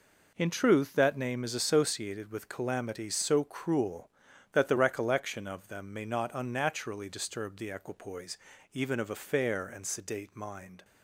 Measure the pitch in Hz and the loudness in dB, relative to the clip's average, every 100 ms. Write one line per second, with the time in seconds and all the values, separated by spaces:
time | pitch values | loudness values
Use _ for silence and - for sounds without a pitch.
0 | _ _ _ - 170 - 254 156 139 - | _ _ _ -2 -2 4 8 8 6 4
1 | 139 147 127 123 120 120 - 156 147 - | 4 4 -4 -2 -4 -2 4 4 4 -2
2 | 101 101 104 107 - - 123 127 120 110 | -6 -8 -6 -8 -8 -6 -2 -2 -2 -6
3 | 107 - - 147 143 - - 160 107 82 | -4 -2 4 2 2 -8 0 2 2 -2
4 | - _ _ - _ 147 135 127 131 - | -14 _ _ -20 _ 2 4 4 4 2
5 | 117 135 - 117 101 95 - 101 98 104 | 0 0 -2 -8 -8 -10 -10 -12 -10 -8
6 | 107 117 117 135 123 123 151 - - 104 | -4 -4 -2 -6 -4 0 0 -2 -8 -8
7 | 98 101 - 117 104 101 107 95 - 101 | -10 -8 -8 -6 -8 -8 -8 -8 -12 -12
8 | 101 90 90 - - - _ 127 131 123 | -10 -10 -10 -16 -16 -20 _ -4 0 0
9 | 104 104 - 143 127 98 92 104 98 - | -2 -6 0 2 2 0 -4 -8 -8 -8
10 | 95 107 101 107 104 98 92 92 _ _ | -6 -8 -8 -10 -10 -10 -16 -20 _ _